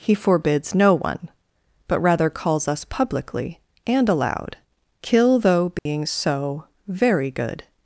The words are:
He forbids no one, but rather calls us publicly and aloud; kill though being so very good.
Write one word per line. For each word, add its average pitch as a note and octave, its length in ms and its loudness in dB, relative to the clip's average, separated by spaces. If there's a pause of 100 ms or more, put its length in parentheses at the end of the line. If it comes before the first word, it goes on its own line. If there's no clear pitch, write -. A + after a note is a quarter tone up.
He G#3+ 120 4
forbids D#3+ 580 0
no F#3+ 220 4
one, - 340 -6 (580)
but F3 120 0
rather E3 320 2
calls D#3 360 -2
us D3 180 -4
publicly B2+ 720 -6 (260)
and B3 240 0
aloud; - 480 -2 (460)
kill B3 340 4
though F3+ 320 2
being D3+ 380 -4
so C#3+ 560 -4 (240)
very F#3 420 0
good. A#2+ 360 -6 (200)